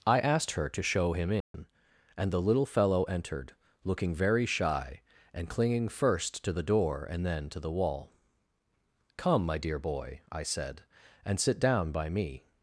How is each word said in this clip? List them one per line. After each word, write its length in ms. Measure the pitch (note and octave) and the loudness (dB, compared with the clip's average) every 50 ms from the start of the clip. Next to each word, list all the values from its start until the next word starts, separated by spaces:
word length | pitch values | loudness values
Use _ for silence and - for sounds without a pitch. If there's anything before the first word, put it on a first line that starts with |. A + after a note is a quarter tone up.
| - | 6
I 140 | A2 A#2+ B2+ | 6 4 6
asked 320 | - C#3+ D3+ D#3+ - - | 4 4 2 2 0 -2
her 160 | - - D2+ | -2 -4 -4
to 140 | C#2+ - - | -2 -4 -4
show 320 | F#2 - - G2 F2 F2 E2 | -2 0 2 2 2 2 2
him 180 | E2+ E2+ F2 | 0 0 0
in; 360 | G#2+ G#2 - _ - D#2+ D#2+ _ _ _ _ _ _ _ _ _ _ | 0 -2 -2 _ -14 -14 -14 _ _ _ _ _ _ _ _ _ _
and 160 | - G2 G2 | -4 -2 0
the 80 | F2 F2+ | 0 2
little 240 | F2+ G#2 A#2 C3 C#3 | 2 4 4 2 2
fellow 400 | - - A#2 G2+ G2 F#2+ F2+ F#2 | 0 2 4 4 4 4 2 2
entered, 480 | - F#2 F2 E2+ - - C#2 C2+ - - _ _ _ _ _ _ | 2 -2 -4 -4 -4 -8 -8 -8 -12 -18 _ _ _ _ _ _
looking 300 | F#2 F#2 - G2+ F2 E2+ | -4 -2 -2 -2 -2 0
very 320 | D#2 F#2+ G2 A2 A#2 B2 | 2 2 2 4 2 2
shy, 560 | A2 - - F#2+ D#2+ D2+ C#2 C2+ C2 C2 - _ _ _ - _ _ - | 0 -2 0 0 0 0 -2 -4 -8 -14 -18 _ _ _ -20 _ _ -8
and 160 | - E2+ - | -8 -8 -4
clinging 400 | - - A#2 A#2+ A#2+ A#2+ A#2 G#2+ | 0 0 2 2 2 0 -2 -4
first 520 | - - C#3 C3 G2 E2+ - - - - - | -2 2 2 2 2 2 -2 -6 -8 -6 -4
to 100 | G2+ E2 | -4 -2
the 80 | F2 | -2
door 420 | D#2+ G2 G#2 G#2+ F#2 D2+ C#2+ C#2 - | 0 2 2 4 4 2 -2 -4 -6
and 220 | - E2+ E2+ F2+ | -6 -4 -2 -2
then 240 | F2 E2+ D2+ D2 C#2+ | -2 -2 -2 -4 -8
to 100 | - D#2 | -8 -6
the 120 | D2 E2 | -6 -4
wall. 380 | D#2+ F2+ F#2 D#2+ C#2+ C#2 - - _ _ _ _ _ _ _ _ _ _ _ _ _ _ _ _ _ _ _ _ _ - | -2 0 0 0 -2 -4 -10 -16 _ _ _ _ _ _ _ _ _ _ _ _ _ _ _ _ _ _ _ _ _ -2
"Come, 260 | - F3+ E3+ A#2 F2 | 2 4 4 4 2
my 140 | D#2+ D#2 D2+ | 0 -2 -2
dear 200 | D2 E2 D#2 | -2 -2 -4
boy," 440 | C#2+ C2+ E2 D2 C2+ B1+ B1+ B1+ - _ _ | -2 -4 -4 -4 -4 -6 -10 -14 -16 _ _
I 120 | - D#2 | -10 -8
said, 400 | D2 - - E2 C#2 C2+ B1+ - - _ _ - - - - _ - | -6 -4 -4 -4 -6 -8 -10 -14 -20 _ _ -20 -20 -20 -20 _ -4
"and 160 | G2+ G2+ F#2 | -2 -2 2
sit 180 | - C#3 B2 - | 2 0 2 4
down 320 | - C3 B2+ G#2+ E2+ D#2+ | 4 4 4 4 2 0
by 180 | D2+ D#2+ D#2 D#2 | -2 -2 -2 0
me." 360 | F2 G#2 F#2+ D2 C2 B1+ _ _ _ _ | -2 -2 -2 -2 -6 -12 _ _ _ _